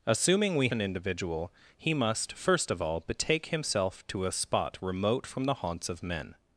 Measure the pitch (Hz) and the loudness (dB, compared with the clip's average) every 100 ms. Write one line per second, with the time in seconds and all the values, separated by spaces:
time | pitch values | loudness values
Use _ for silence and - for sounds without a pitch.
0 | - 110 - 196 208 160 127 120 98 92 | 2 2 4 4 4 4 2 2 -2 -2
1 | 92 90 90 80 85 _ - _ 160 151 | -2 -2 -2 -2 -4 _ -20 _ -2 2
2 | 110 110 - - - 180 - 90 82 82 | 2 0 -6 -2 2 2 2 0 0 -2
3 | - - - 160 - 160 - 107 95 - | -4 -4 2 2 2 -4 0 0 0 -2
4 | - 101 92 - - 104 78 - 92 92 | -8 -2 -2 -2 0 0 0 -4 -4 2
5 | 104 131 - - 135 135 87 85 - 87 | 2 2 -2 -4 -2 -2 -2 -4 -6 -6
6 | 90 85 64 - _ | -4 -6 -6 -16 _